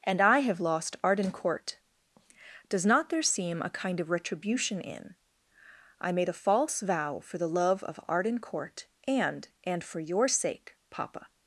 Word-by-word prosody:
"And 190 0 0
I 210 +7 +9
have 225 -10 +1
lost 165 -2 -1
Arden 195 0 +3
Court. - - -4 0.9
Does 200 -2 0
not 270 +9 +6
there 320 -1 0
seem 180 - +2
a - - -3
kind 180 -2 -4
of 170 -2 -3
retribution 185 +4 -1
in? - - -13 0.8
I 180 - -2
made 180 0 +1
a 175 - -6
false 265 +10 +3
vow 170 -8 -1
for - - -10
the 170 -1 -1
love 180 +3 +2
of 165 - -9
Arden 220 +9 0
Court 225 - -9 0.2
and 265 -5 0 0.2
and 175 -2 -3
for 170 - -8
your 175 +10 +2
sake, - - 0
papa." - - -9
190 Hz, 170 wpm, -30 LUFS, 175-230 Hz, 0.9 s, I